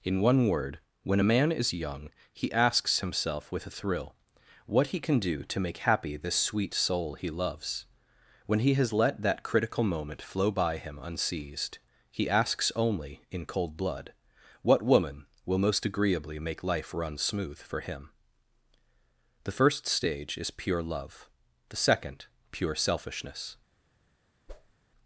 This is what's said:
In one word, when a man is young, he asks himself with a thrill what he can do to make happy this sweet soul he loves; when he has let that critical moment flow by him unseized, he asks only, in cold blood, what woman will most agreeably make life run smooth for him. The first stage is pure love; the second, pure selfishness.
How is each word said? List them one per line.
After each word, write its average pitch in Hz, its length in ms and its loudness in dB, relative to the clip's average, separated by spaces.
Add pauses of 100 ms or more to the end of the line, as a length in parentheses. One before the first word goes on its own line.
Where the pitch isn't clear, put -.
In 95 160 2
one 123 280 6
word, 76 320 0 (240)
when 98 160 4
a 98 120 6
man 143 220 4
is - 220 -2
young, 76 340 -6 (240)
he - 220 -4
asks - 460 2
himself 82 520 -4
with 90 140 -4
a - 100 -12
thrill 85 380 -4 (520)
what 123 220 4
he 170 120 -4
can 143 180 2
do 87 240 0
to - 180 -4
make 87 180 -2
happy 82 380 2
this 85 200 -4
sweet - 400 -2
soul 85 400 0
he 90 120 -6
loves; 80 580 -4 (600)
when 107 140 2
he 135 160 4
has 123 180 2
let 110 280 2
that 98 220 0
critical - 400 2
moment 76 380 -2
flow 98 300 0
by 90 260 0
him 71 240 -10
unseized, 78 800 -6 (320)
he - 180 0
asks - 460 2
only, 90 460 -2 (100)
in 87 120 -4
cold 82 320 -4
blood, 82 360 -4 (500)
what 120 220 6
woman 85 420 2 (200)
will 92 120 2
most 101 260 2
agreeably 90 540 0
make 80 240 -6
life 87 320 -2
run 80 240 -4
smooth 92 400 -4
for - 220 -6
him. 71 300 -10 (1300)
The - 80 -2
first - 360 2
stage 73 500 -2
is 73 140 -6
pure 87 320 -2
love; 76 440 -8 (420)
the - 60 -12
second, - 500 0 (260)
pure 80 240 -2
selfishness. - 800 -4 (1500)